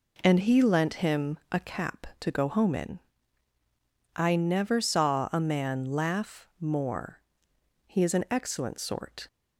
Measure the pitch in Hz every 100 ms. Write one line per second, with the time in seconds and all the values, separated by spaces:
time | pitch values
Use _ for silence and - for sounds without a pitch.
0 | _ - 185 185 208 247 254 170 160 -
1 | 165 151 143 151 _ 180 - - 170 -
2 | - - - 143 139 214 214 113 - 185
3 | _ _ _ _ _ _ _ _ _ _
4 | _ - 170 170 170 185 202 233 - 175
5 | 151 135 131 165 160 147 135 131 131 143
6 | 160 185 214 - - _ 156 151 135 90
7 | - - _ _ _ _ _ _ _ 196
8 | 175 180 - 254 - - 127 - - -
9 | - - - _ _